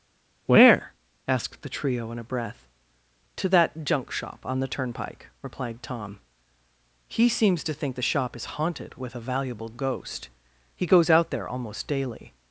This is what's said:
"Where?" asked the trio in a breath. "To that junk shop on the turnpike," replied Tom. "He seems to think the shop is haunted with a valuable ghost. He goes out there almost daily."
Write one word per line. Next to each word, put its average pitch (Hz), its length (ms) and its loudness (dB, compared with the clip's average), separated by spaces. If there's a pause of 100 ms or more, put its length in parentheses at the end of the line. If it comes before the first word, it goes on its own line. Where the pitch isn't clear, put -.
(460)
"Where?" 196 480 8 (340)
asked - 360 -2
the 131 60 -8
trio 120 420 -2
in 117 80 -6
a 117 40 -10
breath. 120 440 -6 (720)
"To 185 120 -2
that 165 340 2
junk 143 280 -2
shop - 340 -8
on 131 140 -2
the 131 80 0
turnpike," - 720 -6
replied 120 400 -6
Tom. 104 380 -8 (880)
"He 233 220 2
seems 196 340 2
to 151 100 -4
think 135 240 -4
the 135 60 -4
shop 127 340 -2
is - 240 -10
haunted 160 360 -4
with 123 200 -8
a 120 60 -6
valuable 123 480 -4
ghost. 123 580 -6 (480)
He 185 100 -2
goes 170 240 6
out 165 220 4
there 110 160 -4
almost 117 400 -6
daily." 135 480 -6 (160)